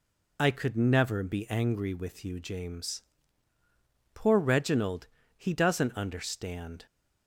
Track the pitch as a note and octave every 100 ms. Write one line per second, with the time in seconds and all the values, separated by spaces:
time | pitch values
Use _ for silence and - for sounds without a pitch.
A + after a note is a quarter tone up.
0 | _ _ _ - C#3+ C3+ C3 A2 A#2+ C3
1 | B2+ G#2 F#2+ G2+ G#2+ A2 A#2+ G#2+ G2 F2+
2 | F2+ - G2 F2+ E2+ F#2 F2 F2 - -
3 | _ _ _ _ _ _ _ _ _ _
4 | _ - G#3+ A3 C#3 C3 C#3+ C#3 G2+ F2+
5 | - _ _ _ - D#3 E3+ F3 B2+ G#2
6 | G2+ F2+ - - F#2 F2 E2+ E2 - _
7 | _ _